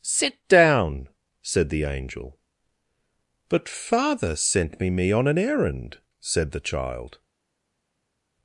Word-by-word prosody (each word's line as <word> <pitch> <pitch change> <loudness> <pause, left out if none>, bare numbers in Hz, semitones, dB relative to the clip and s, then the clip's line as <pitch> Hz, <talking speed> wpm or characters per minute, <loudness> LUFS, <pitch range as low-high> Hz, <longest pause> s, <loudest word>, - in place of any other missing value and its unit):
"Sit 275 - 0
down!" 115 - +5 0.3
said - - -1
the 75 -1 -2
Angel. 70 -1 -9 1.1
"But - - -1
father 245 - -2
sent 80 0 0
me 95 -1 -2
me 90 +1 0
on 120 +6 +2
an 145 +3 +2
errand!" 180 - -2 0.2
said 80 -5 -2
the - - -7
child. 65 -2 -7
85 Hz, 115 wpm, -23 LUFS, -, 1.1 s, down